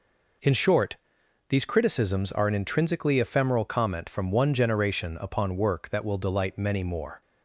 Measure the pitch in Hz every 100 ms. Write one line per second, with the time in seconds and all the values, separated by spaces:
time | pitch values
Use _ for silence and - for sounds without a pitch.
0 | _ _ _ _ 139 135 - 160 101 -
1 | _ _ _ _ _ 139 - 220 233 -
2 | 101 95 98 - 104 104 95 - 160 165
3 | 147 135 117 139 131 123 107 - 110 85
4 | - - 95 104 143 127 117 107 101 -
5 | 87 80 98 - 98 92 107 87 - 107
6 | 107 98 95 95 95 - 104 101 90 85
7 | 69 - _ _